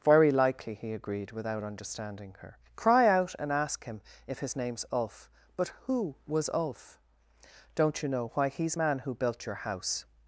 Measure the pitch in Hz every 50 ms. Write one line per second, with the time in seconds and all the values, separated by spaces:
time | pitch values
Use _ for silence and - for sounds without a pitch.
0 | _ 151 151 160 160 147 135 135 131 131 131 - - 117 107 - - 113 110 104
1 | - 104 101 101 101 98 113 110 107 110 110 107 104 104 104 98 101 - - -
2 | 107 104 101 101 104 95 92 - - 95 - _ _ _ _ - - 220 233 254
3 | 247 214 190 185 185 175 - - 147 147 143 143 147 147 - - - 120 110 104
4 | _ - - - - - 131 - 143 127 - 135 123 123 120 113 - - - 123
5 | 113 104 - - - _ _ _ _ _ _ - 180 - - - - - 262 247
6 | 214 151 135 _ _ - 151 156 151 - - 170 165 147 120 - - - - _
7 | _ _ _ _ _ _ _ _ - - - - - _ _ - 156 156 151 -
8 | - 139 135 123 117 117 - 147 139 139 - - 165 165 - 165 160 156 143 135
9 | - 139 123 - 127 120 117 _ - 117 101 - - 113 98 90 - - - -
10 | - _ _ _ _